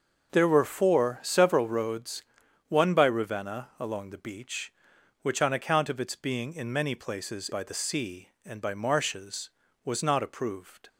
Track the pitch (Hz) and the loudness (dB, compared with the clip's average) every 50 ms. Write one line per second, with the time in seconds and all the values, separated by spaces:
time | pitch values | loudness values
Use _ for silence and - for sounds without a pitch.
0 | _ _ _ _ _ _ - 170 170 170 156 147 131 - - - 196 190 175 139 | _ _ _ _ _ _ 2 4 4 8 6 6 6 4 -2 2 2 4 4 4
1 | 120 123 123 - - - - 185 180 180 175 143 117 113 113 113 110 113 113 113 | 4 2 -2 -6 -8 0 6 6 6 6 6 2 2 2 0 -2 -2 -2 -4 -6
2 | 117 - - - _ _ _ _ _ _ _ _ _ _ 156 151 165 185 175 160 | -8 -12 -12 -12 _ _ _ _ _ _ _ _ _ _ 4 4 4 6 6 6
3 | 147 131 113 113 110 101 107 101 98 101 104 120 127 - _ _ 127 110 110 101 | 6 6 4 0 -2 -2 -4 -6 -6 -8 -10 -10 -12 -14 _ _ -6 -6 -6 -6
4 | 101 98 98 92 - 110 98 101 127 - - - - - _ _ _ _ _ _ | -8 -10 -14 -12 -12 -12 -12 -12 -12 -10 -10 -10 -10 -12 _ _ _ _ _ _
5 | _ _ _ _ _ 139 131 - 156 135 135 131 - - 165 156 151 147 135 123 | _ _ _ _ _ -4 0 2 2 2 0 -2 -2 2 2 2 2 0 -4 -6
6 | 120 - - _ - 139 127 120 117 139 170 165 123 117 123 143 151 143 123 - | -6 -8 -8 _ -4 -4 -4 -4 -4 -6 -8 -8 -8 -4 -4 -2 -2 -2 -4 -6
7 | - - 104 98 92 - 113 98 95 - - 101 95 - 95 - - - - 151 | -6 -8 -8 -8 -8 -10 -10 -10 -8 -8 -6 -8 -8 -8 -8 -8 -6 -4 -4 -4
8 | 123 95 90 92 98 _ _ _ _ 180 117 104 101 104 101 101 107 123 147 151 | -4 -6 -10 -14 -18 _ _ _ _ -14 -12 -8 -6 -6 -6 -4 -2 0 0 0
9 | 143 - - 98 98 101 - - - - _ _ _ _ _ _ _ 139 120 - | 0 -2 -8 -8 -12 -12 -12 -12 -12 -14 _ _ _ _ _ _ _ -6 -6 -2
10 | - 156 143 131 110 - - - 131 113 98 95 90 - - _ - - _ | 0 0 0 0 -2 -4 -6 -6 -6 -4 -4 -8 -12 -20 -20 _ -20 -20 _